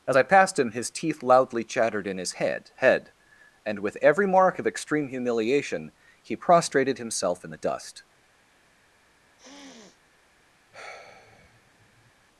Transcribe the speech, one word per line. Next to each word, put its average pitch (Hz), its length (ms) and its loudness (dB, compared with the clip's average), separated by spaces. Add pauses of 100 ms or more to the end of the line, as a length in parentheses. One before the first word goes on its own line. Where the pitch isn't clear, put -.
As 135 100 2
I 131 80 6
passed 190 360 4
him, 117 140 -2
his 117 180 -8
teeth - 320 -8
loudly 123 420 2
chattered 107 420 -2
in 92 120 -6
his 87 140 -8
head 90 440 -6
head, 110 340 2 (540)
and 104 160 -6
with 101 160 -6
every 156 320 2
mark 185 300 4
of 127 80 -4
extreme 151 420 -4
humiliation, 120 840 -4 (320)
he 110 140 -8
prostrated 139 600 2
himself 101 480 -6
in 80 60 -14
the 78 120 -16
dust. - 420 -8 (4000)